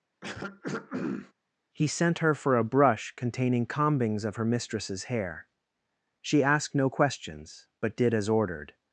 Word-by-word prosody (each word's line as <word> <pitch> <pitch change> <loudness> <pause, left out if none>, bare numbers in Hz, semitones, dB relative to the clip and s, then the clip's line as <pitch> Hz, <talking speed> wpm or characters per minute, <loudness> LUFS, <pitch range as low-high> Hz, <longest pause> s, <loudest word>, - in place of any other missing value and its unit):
He 155 - +1
sent 170 +3 +1
her 155 -2 +4
for 135 -1 +1
a 115 -2 +3
brush 130 -2 +3
containing 125 0 0
combings 120 -7 0
of 105 -4 -4
her 115 - -3
mistress's 110 -4 -3
hair. 105 -10 -5 0.7
She 150 -2 +3
asked 145 +2 +2
no 135 -1 +3
questions, 85 - -2
but 115 -1 -3
did 120 -2 +2
as 105 -2 0
ordered. 105 -10 -1
120 Hz, 135 wpm, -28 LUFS, 110-140 Hz, 0.7 s, her